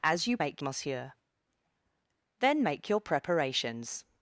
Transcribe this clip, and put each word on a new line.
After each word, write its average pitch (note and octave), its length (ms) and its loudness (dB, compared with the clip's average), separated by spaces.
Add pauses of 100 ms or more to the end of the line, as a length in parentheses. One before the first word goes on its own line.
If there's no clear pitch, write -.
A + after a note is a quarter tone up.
"As E3 240 2
you A#3+ 100 0
make, D3 260 -4
monsieur." C3+ 520 -4 (1300)
"Then C#4+ 240 4
make D3 260 0
your G#3+ 120 4
preparations." C3+ 1040 -2 (160)